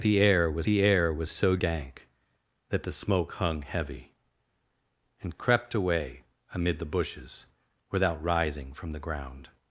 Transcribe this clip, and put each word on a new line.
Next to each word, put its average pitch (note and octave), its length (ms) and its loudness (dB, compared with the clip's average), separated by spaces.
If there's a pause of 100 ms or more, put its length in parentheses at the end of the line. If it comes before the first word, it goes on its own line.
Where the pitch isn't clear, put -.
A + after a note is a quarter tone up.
The G#2 180 4
air F#2+ 300 6
was D#2+ 180 -2
the G#2 180 2
air F#2 300 4
was D#2 180 -4
so F#2 280 2
dank E2 520 -4 (640)
that F#2+ 140 -2
the F2 80 -6
smoke F#2 420 0
hung D#2+ 300 -2
heavy, C#2+ 500 -8 (1040)
and F2 160 -6
crept - 380 0
away E2+ 480 -2 (320)
amid F2 240 0
the D#2 80 -6
bushes D2+ 640 -6 (420)
without F2+ 320 0
rising D#2 500 0
from E2 200 -8
the D2 80 -6
ground. C#2 500 -8 (200)